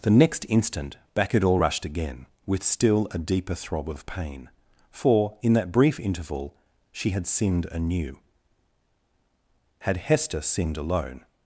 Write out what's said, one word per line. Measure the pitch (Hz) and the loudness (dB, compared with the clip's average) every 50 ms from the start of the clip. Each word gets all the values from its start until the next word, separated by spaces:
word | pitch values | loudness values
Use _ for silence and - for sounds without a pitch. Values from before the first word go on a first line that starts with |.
| - | 4
The | 110 | 6
next | 104 120 156 160 - - - - | 8 8 6 6 4 -6 -4 2
instant, | 110 113 110 - - - 71 69 - - _ _ _ | 2 2 2 0 -6 -8 -8 -8 -12 -16 _ _ _
back | 104 98 - - | -2 0 2 2
it | 110 95 | 2 4
all | 92 92 | 4 4
rushed | 90 85 76 - - - | 4 2 0 0 -4 -8
again, | 80 76 87 80 73 64 62 65 _ _ _ _ | -6 -4 -4 -6 -6 -8 -12 -16 _ _ _ _
with | - 95 92 | -4 -4 -2
still | - - - _ 120 113 104 107 107 - | -2 -6 -2 _ 4 4 4 2 0 -2
a | - | -6
deeper | 87 80 82 95 92 92 - 90 | -8 -2 -2 -2 -2 -2 -4 -8
throb | - - - 85 80 73 78 | -8 -6 -6 -6 -6 -6 -6
of | 76 73 - | -10 -10 -12
pain; | - - 92 82 76 69 65 64 - _ _ _ _ _ _ _ _ | -10 -8 -8 -8 -8 -10 -12 -16 -18 _ _ _ _ _ _ _ _
for, | _ - - 143 117 107 104 101 - _ | _ 0 4 4 4 4 2 0 -4 _
in | - 117 113 | 2 4 4
that | 117 92 87 | 4 2 2
brief | - 120 135 156 - - | 4 4 4 4 4 0
interval, | 135 98 90 82 80 73 76 69 71 73 _ _ _ _ _ _ _ _ | -4 -4 -4 -4 -6 -8 -6 -6 -8 -8 _ _ _ _ _ _ _ _
she | _ - - 113 | _ -4 -2 -2
had | 92 101 92 | -2 -2 -4
sinned | - - - 110 98 90 87 82 - | -4 -2 0 0 2 2 0 -2 -2
anew. | - 82 82 85 90 90 78 65 67 - _ _ _ _ _ _ _ _ _ _ _ _ _ _ _ _ _ _ _ _ _ _ _ _ _ _ _ _ _ _ _ _ | -4 -4 -2 -2 -2 -2 -4 -6 -10 -16 _ _ _ _ _ _ _ _ _ _ _ _ _ _ _ _ _ _ _ _ _ _ _ _ _ _ _ _ _ _ _ _
(Had | - 101 95 | -4 -2 -2
Hester | 90 - - 156 - - - - 78 - | -2 2 0 0 0 2 -4 -6 -6 -6
sinned | - - - 87 80 76 | -4 -4 -2 -2 -2 -2
alone?) | 76 73 80 87 87 71 64 65 64 _ _ _ _ _ | -4 -4 -2 -2 -2 -2 -4 -12 -16 _ _ _ _ _